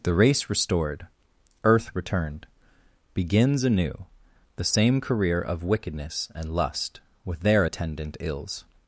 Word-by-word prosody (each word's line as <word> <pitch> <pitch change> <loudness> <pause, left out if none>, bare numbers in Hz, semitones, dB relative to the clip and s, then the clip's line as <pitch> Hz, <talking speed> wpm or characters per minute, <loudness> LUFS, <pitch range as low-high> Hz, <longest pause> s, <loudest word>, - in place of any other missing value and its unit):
The 90 - +1
race 130 +9 +5
restored, 85 -7 0 0.6
earth 115 +1 +5
returned, 85 -5 -4 0.7
begins 115 +10 +3
anew 95 - +1 0.5
The - - -5
same 110 +8 +4
career 100 -10 0
of 85 -1 -5
wickedness 85 -7 -3
and 80 0 -8
lust, 85 - -2 0.2
With 90 -2 -7
their 105 -2 +5
attendant 80 -2 -5
ills. 75 -3 -6
90 Hz, 120 wpm, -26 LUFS, 80-110 Hz, 0.7 s, race